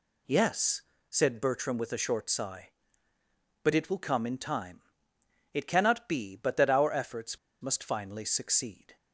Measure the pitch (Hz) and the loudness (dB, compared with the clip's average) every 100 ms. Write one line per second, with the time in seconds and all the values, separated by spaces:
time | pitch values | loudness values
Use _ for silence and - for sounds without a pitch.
0 | _ _ - 143 220 - - - _ _ | _ _ 0 2 2 0 -4 -4 _ _
1 | _ - 143 117 135 120 - 120 117 117 | _ 2 2 2 -2 -2 -2 -2 -4 -4
2 | - 113 - - 101 92 - _ _ _ | -2 -2 -2 -4 -4 -10 -18 _ _ _
3 | _ _ _ _ _ _ 156 156 - 185 | _ _ _ _ _ _ 2 2 0 -6
4 | - 127 117 127 - 139 90 - _ _ | 0 0 0 -4 -4 -4 -6 -16 _ _
5 | _ _ _ _ _ 147 139 175 214 233 | _ _ _ _ _ -6 2 4 4 0
6 | - 151 101 95 131 127 135 135 147 143 | -2 -4 -4 -4 -2 4 4 6 4 2
7 | 123 117 113 - _ _ 127 - - 110 | -4 -8 -10 -12 _ _ -4 -4 -2 -4
8 | 98 104 - - - - 120 - - - | -4 -8 -4 -4 0 -2 -2 -12 -20 -20
9 | _ | _